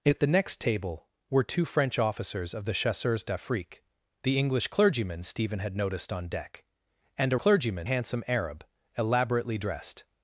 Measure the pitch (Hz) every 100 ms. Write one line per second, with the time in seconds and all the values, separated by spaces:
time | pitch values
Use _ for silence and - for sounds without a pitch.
0 | 151 143 143 175 190 - 127 107 90 80
1 | _ _ _ 135 123 - 165 - 135 -
2 | 110 - - 98 90 110 104 101 120 104
3 | 123 113 - 92 - 117 82 - _ _
4 | _ _ 131 135 139 127 - - 208 120
5 | 95 85 87 - 107 104 98 98 101 92
6 | - 92 87 85 - - _ _ _ _
7 | _ - 135 127 208 202 120 92 85 127
8 | 120 120 - 120 82 73 - _ _ -
9 | 110 123 120 120 117 110 101 76 - -
10 | - _